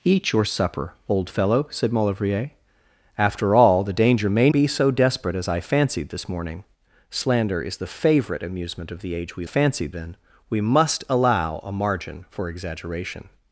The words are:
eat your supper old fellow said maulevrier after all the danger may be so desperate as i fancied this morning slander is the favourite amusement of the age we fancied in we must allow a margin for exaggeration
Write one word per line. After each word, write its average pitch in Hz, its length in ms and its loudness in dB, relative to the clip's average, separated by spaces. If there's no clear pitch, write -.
eat 185 300 2
your 107 120 4
supper - 480 -4
old 95 220 0
fellow 113 400 0
said 117 240 -2
maulevrier 104 580 0
after 104 380 2
all 101 280 8
the 98 100 -4
danger 110 360 4
may 117 220 4
be 143 160 2
so 139 240 0
desperate 127 440 0
as 90 120 -4
i 87 120 0
fancied 131 500 0
this - 180 -10
morning 85 360 -6
slander 110 520 0
is 92 160 -8
the - 80 -8
favourite 147 560 0
amusement 87 500 -8
of - 100 -10
the 87 120 -6
age 85 220 -6
we 87 100 -6
fancied 135 520 0
in 85 220 -10
we 110 120 -2
must 143 480 2
allow 113 500 2
a - 120 -12
margin 95 580 -4
for 92 200 -6
exaggeration 85 800 -8